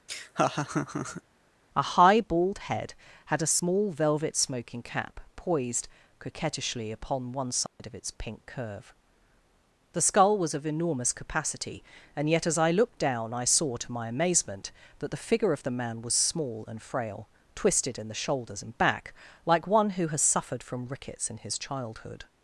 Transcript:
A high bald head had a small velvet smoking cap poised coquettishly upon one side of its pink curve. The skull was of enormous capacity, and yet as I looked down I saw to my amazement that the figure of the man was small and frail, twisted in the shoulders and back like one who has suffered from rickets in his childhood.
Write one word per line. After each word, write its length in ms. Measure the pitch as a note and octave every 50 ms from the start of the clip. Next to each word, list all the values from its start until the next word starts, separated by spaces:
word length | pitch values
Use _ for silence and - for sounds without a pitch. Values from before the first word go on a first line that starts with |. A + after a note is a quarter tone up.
| _ - - - - - _ - D3+ C#3 - - C#3+ - - D#3 C#3+ - - C#3+ C#3 - - E3+ _ _ _ _ _ _ _ _ _ _ _
A 80 | -
high 380 | C#3 - - - F3 F#3 G#3 A#3
bald 380 | A3 _ E3 E3+ F3 F#3+ G3+ -
head 340 | - - A2+ G#2+ - - - - - - - - _
had 140 | - D#3 D3
a 160 | D#3+ - -
small 380 | - F3+ F3 F#3 G3+ G#3+ G#3
velvet 440 | D#3 C#3 D#3 D3+ D3+ D3 D#3+ C#3+ -
smoking 460 | - - - C3+ B2 A#2 - - A#2+
cap 380 | - - - C3 - - _ - - - _
poised 520 | - - - E3+ D3 B2 A#2+ A#2 - - - - - - _ _ _
coquettishly 720 | - C3 _ - - D3+ - - - - - A#2+ A2 G#2+
upon 420 | A2 - - - C#3+ C3 B2+ B2
one 200 | B2 C#3 C3 B2+
side 340 | - - - - _ - -
of 80 | A2 -
its 160 | F#2+ - -
pink 300 | - _ - A#2+ G#2+ G2+ _
curve. 480 | - - - A#2+ G#2+ G2+ G#2+ - - - _ _ _ _ _ _ _ _ _ _ _ _ _ _ _ _ _ _ _
The 100 | - F3
skull 340 | D3+ - - G#3+ F#3+ G3+ G#3+
was 180 | G3+ E3+ D3+ -
of 120 | C#3+ D3
enormous 460 | D#3 D3+ D#3 E3+ E3+ D3+ B2 B2 -
capacity, 720 | - - - - - D#3+ D3 - - - - A2 G2+ F#2+ - - - - - - _
and 120 | D3 D3 D3+
yet 180 | E3 E3 - F3
as 100 | D3+ F3
I 140 | D#3+ E3
looked 260 | E3+ F#3+ A#3+ - - _
down 340 | E3 C#3 B2 A#2 A2+ A2+ A#2
I 100 | A#2+ B2
saw 320 | - - - E3 C#3 A#2
to 160 | A#2 - -
my 160 | B2 A#2+ A2+ A2+
amazement 640 | A#2 C3 E3+ F3+ F3 D3+ - - G2+ G2 - - - - - - - -
that 140 | - C#3
the 120 | - C3+ -
figure 280 | - A#3 A3+ A#3 G3
of 100 | D3 -
the 80 | - C3+
man 320 | B2 B2 B2 A#2 A2+ A#2
was 120 | A2+ A#2+ -
small 500 | - - - - E3+ D3+ B2+ A2 A2 G#2+
and 160 | A2 A2+ A2
frail, 460 | - - - C3+ A#2 G#2+ G2 - A2+ _ _ _ _ _ _
twisted 460 | - - G3+ - - - C#3 A#2 -
in 80 | G#2+ A2
the 60 | G#2+
shoulders 480 | - - - D3 C3 A#2 - G2+ - A2+
and 120 | A2 - _
back 360 | F3+ D3+ G#2+ - - - - - - - - - _
like 220 | E3 E3 E3+ E3 F3+
one 220 | G3+ A3 G#3 G#3
who 180 | F3+ F#3 F3 D3+
has 140 | D#3 C#3+
suffered 420 | - - - F3 - - C3+ A#2+ -
from 240 | - B2+ B2 B2 A#2+
rickets 420 | C#3 - - - - - - -
in 80 | A2+ A2
his 180 | - G#2 -
childhood. 680 | - - - C#3 C3+ B2 A2 A2 - - - G#2+ G#2+ - _ _ _